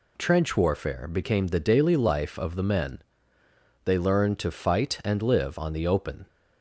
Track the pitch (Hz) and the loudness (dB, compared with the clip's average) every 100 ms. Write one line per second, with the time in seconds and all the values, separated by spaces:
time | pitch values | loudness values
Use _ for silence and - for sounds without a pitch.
0 | _ - - 175 165 - 85 73 - 64 | _ -8 2 2 2 2 2 0 -4 -6
1 | 64 82 - 104 92 87 78 120 156 165 | -6 -6 0 0 0 0 2 4 4 2
2 | 110 76 76 - 82 87 98 98 69 65 | 2 0 -4 -6 -6 -4 -2 0 -2 -8
3 | _ _ _ _ _ _ _ _ - 92 | _ _ _ _ _ _ _ _ 0 2
4 | 90 98 101 101 87 - - 87 139 - | 2 2 2 0 -4 -2 0 0 0 -4
5 | 101 104 113 120 69 - 80 78 85 95 | -4 -2 2 2 0 -6 -6 -2 0 0
6 | - 71 - _ _ _ | -2 -12 -18 _ _ _